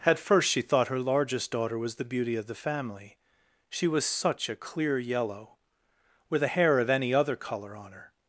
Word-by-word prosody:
At 165 -1 +5
first 180 +1 +4
she 125 - +3
thought 120 +1 +3
her 130 -1 -3
largest 130 0 0
daughter 115 -1 -2
was 115 0 -5
the 135 - -6
beauty 120 -1 -2
of 110 -2 -6
the 115 - -9
family; 105 -7 -7 0.5
she 175 - -1
was 155 -4 +1
such - - 0
a - - -5
clear 150 -4 -2
yellow, 120 -4 -4 0.7
with 155 -2 0
a 145 - +3
hair 155 -2 +4
of 120 - 0
any 130 -1 +2
other 145 +1 +3
color 105 -1 -9
on 100 -2 -16
her. 95 - -20
125 Hz, 205 wpm, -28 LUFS, 115-145 Hz, 0.7 s, At